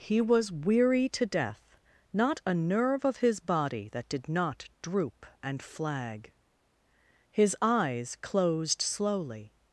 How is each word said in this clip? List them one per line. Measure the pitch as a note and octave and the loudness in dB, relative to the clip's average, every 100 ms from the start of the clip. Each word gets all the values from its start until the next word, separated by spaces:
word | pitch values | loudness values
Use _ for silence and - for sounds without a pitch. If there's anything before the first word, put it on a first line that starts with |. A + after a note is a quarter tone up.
He | - A3 | 0 0
was | A3+ A#3 G#3+ | 4 4 2
weary | D#3+ D#3+ A3+ B3 B3+ C4 | -2 2 4 4 4 0
to | - A3+ | -2 -2
death; | F3 A2+ A2 _ - _ _ _ | 0 -2 -6 _ -20 _ _ _
not | F#3+ B3 D#4+ | 0 0 0
a | - | 0
nerve | F3 E3 G3+ B3+ C4+ | 0 2 2 2 2
of | C#4 - | 0 2
his | A#3+ G#3 | 0 2
body | - E3 C#3+ A#2+ G#2 | 0 0 0 -4 -6
that | A#2+ - | -8 -4
did | C#3+ B2+ | -6 -2
not | E3+ E3 B2+ - _ | -2 -2 -4 -16 _
droop | E3 G3 C#3 _ - _ | -4 -2 -2 _ -20 _
and | C3 C#3 | -8 -8
flag. | - - D#3 C#3 A#2+ G#2+ - _ _ _ _ _ _ _ _ _ _ | -10 -8 -6 -4 -6 -10 -16 _ _ _ _ _ _ _ _ _ _
His | - G#3 - | 2 2 2
eyes | A3 A#3 D#3 A#2+ A#2+ | 2 2 0 -4 -8
closed | - - G3+ F3+ D#3+ D#3 - | -12 -2 2 2 0 -2 -4
slowly. | - - G#3 G3+ D3 A2 G#2 _ _ | -4 -2 -2 -2 -6 -10 -14 _ _